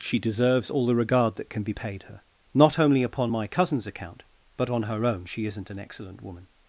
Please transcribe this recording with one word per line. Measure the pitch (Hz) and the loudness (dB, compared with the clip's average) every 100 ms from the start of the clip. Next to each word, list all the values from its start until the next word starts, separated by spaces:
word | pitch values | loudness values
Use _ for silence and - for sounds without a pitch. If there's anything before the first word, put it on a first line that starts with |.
She | - 120 | 0 0
deserves | 113 107 123 127 - | 0 2 2 2 0
all | 143 120 | 0 2
the | |
regard | 120 113 127 113 | 2 4 4 2
that | 101 - | -2 -8
can | 113 | -6
be | 104 | -4
paid | 104 110 98 | -4 -6 -8
her; | - 104 _ _ _ | -14 -20 _ _ _
not | 131 151 160 | 6 6 6
only | 151 135 | 4 4
upon | 120 - 120 | 2 -2 -2
my | 113 104 | -2 -2
cousin's | - 180 139 101 | 0 0 0 -4
account, | - 87 - - _ _ - | -10 -14 -14 -20 _ _ -4
but | 123 | -2
on | 120 | -2
her | 110 107 | -2 0
own | 120 98 | 0 0
she | 92 - | -6 -6
isn't | 107 101 95 | -6 -6 -10
an | 98 | -12
excellent | 101 - 95 95 | -12 -14 -14 -12
woman. | 101 87 90 _ | -14 -14 -18 _